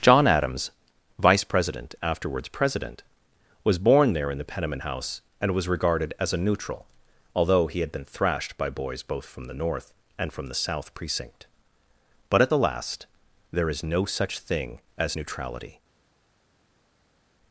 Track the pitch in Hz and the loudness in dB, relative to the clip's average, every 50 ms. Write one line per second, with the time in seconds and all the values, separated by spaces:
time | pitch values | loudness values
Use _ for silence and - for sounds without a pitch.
0 | - 123 127 139 147 117 82 73 65 65 64 - - - _ _ _ _ _ _ | 10 8 8 8 8 6 4 4 2 0 -4 -6 -8 -10 _ _ _ _ _ _
1 | _ _ _ - 95 90 95 101 - _ - 92 85 82 67 60 58 - - - | _ _ _ 4 6 6 6 6 2 _ 0 0 0 0 -4 -8 -12 -12 -12 -6
2 | - 80 80 - - 82 67 65 - - - - 139 139 - - - 57 60 - | -4 -4 -4 -4 -4 -6 -6 -6 -8 -8 -4 -2 -2 -2 -2 -4 -8 -8 -12 -16
3 | - _ _ _ _ _ _ _ _ _ _ _ _ 110 95 87 95 113 131 147 | -20 _ _ _ _ _ _ _ _ _ _ _ _ 2 2 4 6 6 8 8
4 | 147 127 87 78 71 71 69 69 71 - - 98 85 78 71 69 - 73 65 65 | 6 4 2 0 -2 -2 -4 -6 -8 -8 -6 -6 -4 -4 -4 -6 -6 -6 -6 -6
5 | 67 - - - _ _ _ _ 117 98 90 92 85 87 90 78 - 85 82 80 | -8 -10 -12 -12 _ _ _ _ -2 0 0 0 0 0 0 2 2 2 2 2
6 | 80 78 - - 95 85 - 85 90 107 104 - - - - - - _ _ _ | -2 -4 -4 -4 -4 -2 -2 0 0 0 -2 -2 -4 -10 -10 -10 -12 _ _ _
7 | _ _ _ _ _ _ _ 90 85 85 95 90 82 76 76 87 82 78 - 73 | _ _ _ _ _ _ _ 0 4 4 4 4 4 2 -2 -4 -4 -4 -6 -10
8 | 69 - - - 101 92 78 67 - - - - 69 71 69 67 67 65 64 65 | -12 -12 -4 -2 0 0 0 -2 -6 -10 -6 -4 -6 -4 -4 -6 -6 -6 -6 -10
9 | - - 69 69 - - - 65 64 64 64 65 82 85 76 65 - _ _ _ | -8 -6 -6 -8 -8 -12 -14 -14 -12 -10 -6 -4 -4 -2 -4 -4 -8 _ _ _
10 | _ _ _ - 95 80 - - 71 65 64 - - - 82 76 73 - _ - | _ _ _ -8 -8 -6 -6 -8 -10 -8 -6 -6 -4 -4 -4 -6 -6 -10 _ -12
11 | 85 78 - - 60 58 _ _ - _ _ _ _ _ _ _ _ _ _ _ | -8 -6 -6 -8 -8 -10 _ _ -20 _ _ _ _ _ _ _ _ _ _ _
12 | _ _ _ _ _ _ 98 101 127 131 156 143 117 73 62 60 - - - - | _ _ _ _ _ _ 4 4 6 6 4 2 2 0 0 -6 -10 -10 -12 -12
13 | - _ _ _ _ _ _ _ _ _ - 87 85 80 73 76 - 80 82 90 | -14 _ _ _ _ _ _ _ _ _ -2 0 0 0 -2 -4 -4 0 0 0
14 | 98 - - - 101 - - - - - 92 76 65 60 57 - _ _ _ - | 0 0 -2 -4 -4 -4 -4 -12 -6 -4 -4 -4 -4 -6 -10 -16 _ _ _ -4
15 | 80 76 - 80 73 - - - 65 62 60 60 57 62 - _ _ _ _ _ | -4 -2 -2 -6 -6 -8 -8 -8 -8 -8 -8 -10 -12 -14 -18 _ _ _ _ _
16 | _ _ _ _ _ _ _ _ _ _ _ _ _ _ _ _ _ _ _ _ | _ _ _ _ _ _ _ _ _ _ _ _ _ _ _ _ _ _ _ _
17 | _ _ _ _ _ _ _ _ _ _ | _ _ _ _ _ _ _ _ _ _